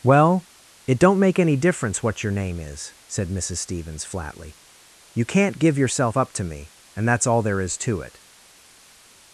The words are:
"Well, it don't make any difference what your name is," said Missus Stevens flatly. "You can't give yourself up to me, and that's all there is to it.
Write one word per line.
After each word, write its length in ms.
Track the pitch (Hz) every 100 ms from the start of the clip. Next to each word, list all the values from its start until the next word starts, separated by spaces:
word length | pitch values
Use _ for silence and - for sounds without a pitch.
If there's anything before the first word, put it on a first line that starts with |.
"Well, 460 | 120 143 156 185 - - _ - -
it 100 | 127
don't 220 | 180 196
make 180 | 190 180
any 180 | 170
difference 460 | 139 170 175 113 -
what 220 | 113 -
your 80 | 107
name 280 | 101 92 87
is," 360 | 76 73 - -
said 240 | - - 90
Missus 300 | 92 - 87
Stevens 440 | - 87 80 78
flatly. 540 | - 92 76 50 78 - - - - - -
"You 120 | 117
can't 340 | 117 190 202 127
give 180 | 160 139
yourself 400 | 127 - 120
up 160 | 135 127
to 120 | -
me, 280 | 90 76 73 - -
and 120 | - 113
that's 200 | 120 127
all 140 | 117
there 180 | 107 98
is 180 | 92 -
to 240 | - 95
it. 180 | 62 - - - - - - - - - - - _